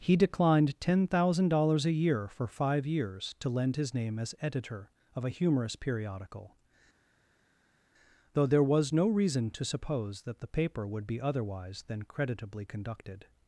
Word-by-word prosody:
He 180 - +6
declined 160 -6 +4
ten 185 +2 +4
thousand 180 0 +3
dollars 155 -1 +3
a 165 - +3
year 155 -10 +1
for 120 +4 -6
five 140 +5 -1
years 110 -12 -3
to 140 - -3
lend 125 +1 0
his 145 -4 -2
name 115 -3 -3
as 115 0 -5
editor 125 -9 -6 0.3
of 130 - -6
a 130 - -1
humorous 125 -7 +1
periodical, 105 -6 -7 1.8
though 145 -1 +3
there 145 +1 +6
was 150 +1 +3
no 170 +6 +5
reason 185 - +2
to 135 - -6
suppose 115 -8 -4
that 120 -2 -10
the 120 - -11
paper 155 -10 -2
would 105 0 -7
be 115 +1 -5
otherwise 100 -9 -5
than 105 -2 -7
creditably 110 -4 -6
conducted. 100 -2 -11
130 Hz, 160 wpm, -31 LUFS, 110-155 Hz, 1.8 s, He